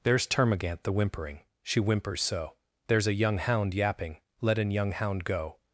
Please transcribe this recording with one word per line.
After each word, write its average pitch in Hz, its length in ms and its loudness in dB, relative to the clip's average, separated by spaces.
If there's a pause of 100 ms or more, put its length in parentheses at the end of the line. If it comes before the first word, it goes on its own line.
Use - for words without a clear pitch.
'There's 123 220 2
Termagant 92 580 0
the 101 80 -2
whimpering; 85 500 -2 (200)
She - 180 0
whimpers 101 420 0
so.' 82 340 -4 (320)
'There's 107 200 4
a 107 60 2
young 107 240 2
hound 101 360 0
yapping!' 98 440 -2 (240)
Let 110 160 2
an 104 140 0
young 101 200 0
hound 98 340 -4
go! 80 340 -6 (140)